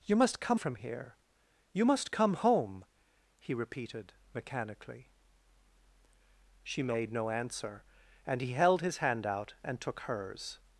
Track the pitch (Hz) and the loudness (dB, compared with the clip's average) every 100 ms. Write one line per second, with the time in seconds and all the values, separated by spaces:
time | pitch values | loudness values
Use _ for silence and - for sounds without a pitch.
0 | - 208 262 - - 226 156 120 123 120 | 4 6 6 2 0 2 2 -4 -8 -8
1 | 120 _ _ _ _ _ _ 180 240 269 | -10 _ _ _ _ _ _ 2 4 4
2 | - - 214 175 233 220 107 95 - _ | 0 2 2 4 4 4 2 -8 -16 _
3 | _ _ _ _ - 123 113 143 117 117 | _ _ _ _ -6 -4 -4 -6 -8 -10
4 | 98 _ _ 123 - 131 110 104 - 120 | -14 _ _ -12 -6 -6 -6 -10 -14 -16
5 | - _ _ _ _ _ _ _ _ _ | -18 _ _ _ _ _ _ _ _ _
6 | _ _ _ _ _ _ - - 127 117 | _ _ _ _ _ _ -8 -4 0 0
7 | 113 117 110 113 120 - 107 101 _ _ | 0 -2 -2 -2 -4 -6 -8 -10 _ _
8 | _ _ - 127 127 123 180 185 180 - | _ _ -4 -2 -2 4 6 6 0 0
9 | 143 117 104 101 104 - 151 127 - - | 0 0 0 -2 -6 -10 -8 -6 -6 -6
10 | - 113 98 101 - - _ | -6 -6 -6 -10 -14 -14 _